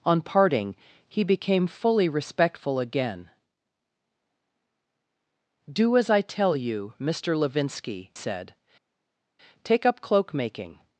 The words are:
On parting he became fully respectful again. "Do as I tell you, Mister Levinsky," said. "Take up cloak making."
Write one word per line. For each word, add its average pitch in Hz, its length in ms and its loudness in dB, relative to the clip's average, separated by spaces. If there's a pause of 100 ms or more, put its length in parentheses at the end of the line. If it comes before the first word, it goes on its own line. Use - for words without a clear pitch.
On 170 180 4
parting 143 540 2 (320)
he - 160 -2
became 185 440 2
fully 220 420 0
respectful 147 720 -2
again. 117 500 -4 (2500)
"Do 226 240 2
as 247 140 4
I 208 120 4
tell 190 340 0
you, 113 420 -4
Mister 160 380 -2
Levinsky," 135 760 -4
said. 95 420 -8 (1080)
"Take 240 220 0
up 240 160 2
cloak 196 320 0
making." 110 460 -6 (200)